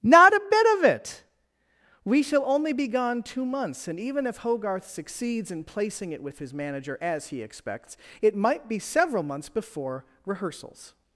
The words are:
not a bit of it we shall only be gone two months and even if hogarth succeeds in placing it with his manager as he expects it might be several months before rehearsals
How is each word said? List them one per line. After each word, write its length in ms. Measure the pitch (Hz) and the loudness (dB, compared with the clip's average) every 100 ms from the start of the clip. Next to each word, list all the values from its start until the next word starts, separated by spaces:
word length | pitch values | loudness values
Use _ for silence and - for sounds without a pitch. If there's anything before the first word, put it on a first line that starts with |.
not 300 | 220 330 370 | 10 10 10
a 80 | 403 403 | 8 4
bit 280 | 427 453 403 | 4 6 6
of 60 | |
it 400 | 285 117 - - _ _ _ _ _ _ _ _ | 4 4 -6 -16 _ _ _ _ _ _ _ _
we 200 | 196 277 | 0 2
shall 200 | 277 294 | 2 0
only 280 | 262 285 311 | 2 0 0
be 140 | 269 269 | -2 -2
gone 340 | 247 247 240 | -2 -2 -4
two 240 | - 254 | -6 -6
months 420 | 254 269 254 254 - | -4 -4 -4 -6 -8
and 120 | 165 | -8
even 260 | 240 285 | -4 -4
if 120 | 254 - | -4 -4
hogarth 520 | 240 233 208 185 - | -4 -2 -2 -4 -6
succeeds 640 | - 151 - 240 233 190 | -14 -12 -6 -4 -4 -6
in 120 | 170 | -10
placing 480 | 160 - 208 - 185 | -8 -4 -4 -4 -8
it 120 | 151 | -8
with 160 | 139 - | -10 -10
his 140 | 135 | -10
manager 440 | 143 143 139 139 135 | -8 -6 -8 -8 -6
as 280 | 175 156 - | -4 -4 -6
he 160 | 135 | -10
expects 540 | 107 - - 104 - - - - | -10 -10 -10 -10 -12 -20 -20 0
it 140 | 214 | 0
might 320 | 202 220 277 220 | 2 0 0 -4
be 120 | 220 | -6
several 420 | - 302 349 226 | -2 0 2 -2
months 280 | 147 143 - | -4 -8 -6
before 560 | 226 - 156 135 131 - _ | -8 -8 -8 -8 -8 -12 _
rehearsals 680 | 190 190 190 - - - - _ _ | -8 -6 -6 -8 -18 -20 -20 _ _